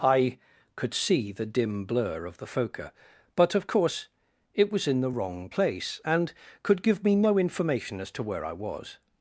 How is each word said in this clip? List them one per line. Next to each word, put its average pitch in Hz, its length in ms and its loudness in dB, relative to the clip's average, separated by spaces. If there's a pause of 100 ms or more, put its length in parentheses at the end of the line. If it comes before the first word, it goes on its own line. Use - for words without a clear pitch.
I 131 380 4 (360)
could - 200 -4
see 117 360 0
the 110 140 -6
dim 107 400 -2
blur 95 400 -2
of 90 120 -10
the - 100 -12
phoca, 110 440 -4 (440)
but 175 180 4
of 202 140 0
course - 400 0 (440)
it 202 200 2
was 135 160 -2
in 131 140 2
the 131 100 0
wrong 95 400 -6
place 117 580 -2
and 165 300 0 (260)
could 190 220 2
give 208 200 2
me 202 120 4
no 208 240 4
information 160 600 0
as 95 120 -8
to 127 120 -6
where 90 220 -4
I 80 80 -6
was. 87 460 -8 (220)